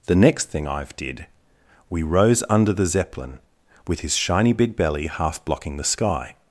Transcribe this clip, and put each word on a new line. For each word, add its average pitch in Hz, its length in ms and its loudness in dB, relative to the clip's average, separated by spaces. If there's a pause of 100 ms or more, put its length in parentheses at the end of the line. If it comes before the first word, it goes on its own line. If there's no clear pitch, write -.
The 90 80 4
next 131 340 4
thing 76 180 -6
ive 71 280 -8
did, 65 320 -12 (600)
we 85 140 -2
rose 98 460 4
under 107 240 4
the 95 120 2
Zeppelin, 76 540 -4 (480)
With 87 140 -2
his 76 140 -4
shiny 107 380 2
big 117 220 0
belly 76 320 -2
half 80 360 -4
blocking 73 340 -6
the 76 60 -8
sky. 78 520 -4 (160)